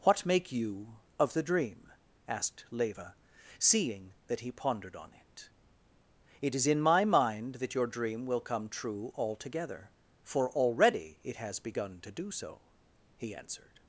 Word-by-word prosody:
"What 200 +1 +6
make 180 -1 +3
you 110 -2 -5 0.2
of 150 - +4
the 160 - +1
dream?" 165 - -1 0.3
asked - - -2
Leva, 115 -3 -4 0.4
seeing 100 - +5
that 120 - -3
he 125 +2 -7
pondered 110 -9 -4
on - - -15
it. - - -19 0.9
"It 140 -2 -1
is 135 0 +4
in 150 0 +4
my 165 +5 +7
mind 120 - +3
that 130 +1 -5
your 125 -2 +3
dream 115 0 -4
will 125 -2 0
come 110 -3 -4
true 105 -1 -6
altogether, 160 +10 -5 0.3
for 130 -2 0
already 115 -12 +4
it - - -8
has - - -6
begun 95 -3 -6
to - - -13
do 185 +5 -8
so," - - -8 0.6
he - - -8
answered. - - -11
120 Hz, 155 wpm, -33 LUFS, 110-150 Hz, 0.9 s, my